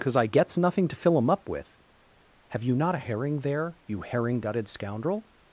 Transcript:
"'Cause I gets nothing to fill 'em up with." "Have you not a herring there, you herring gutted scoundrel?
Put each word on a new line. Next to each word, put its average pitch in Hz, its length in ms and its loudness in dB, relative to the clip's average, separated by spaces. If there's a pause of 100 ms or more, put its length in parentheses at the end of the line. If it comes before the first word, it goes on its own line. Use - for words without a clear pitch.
"'Cause 123 140 0
I 120 100 4
gets 143 320 2
nothing 175 300 2
to - 80 -4
fill 170 200 4
'em 123 140 4
up - 180 0
with." - 320 -8 (680)
"Have 110 140 -6
you 127 100 0
not 160 220 2
a 147 40 -6
herring 131 420 -4
there, 151 440 -4
you 98 180 -6
herring 120 360 0
gutted 107 300 -2
scoundrel? 117 580 -4 (260)